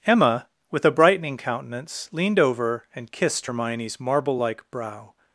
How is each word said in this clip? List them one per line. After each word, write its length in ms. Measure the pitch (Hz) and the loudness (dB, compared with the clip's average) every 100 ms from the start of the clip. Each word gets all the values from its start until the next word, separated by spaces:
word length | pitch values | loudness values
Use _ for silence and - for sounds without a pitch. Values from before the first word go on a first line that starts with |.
Emma, 420 | - 233 131 120 - _ _ | 4 4 4 2 -6 _ _
with 140 | 156 156 | 2 2
a 60 | |
brightening 460 | 156 165 196 156 131 | 6 6 4 -4 -8
countenance, 720 | 135 123 131 120 151 - - | -6 -6 -8 -12 -10 -16 -12
leaned 280 | 160 190 196 | -4 0 4
over 460 | 135 120 117 117 _ - | 2 2 -2 -4 _ -16
and 160 | 117 | -16
kissed 360 | - 165 - | -2 -2 -2
Hermione's 540 | - 120 117 117 113 - | -6 -6 -4 -6 -8 -8
marble 380 | 127 143 139 127 | -2 0 0 -2
like 260 | 117 113 _ | -2 -4 _
brow. 460 | 123 110 107 110 _ _ | -10 -10 -12 -20 _ _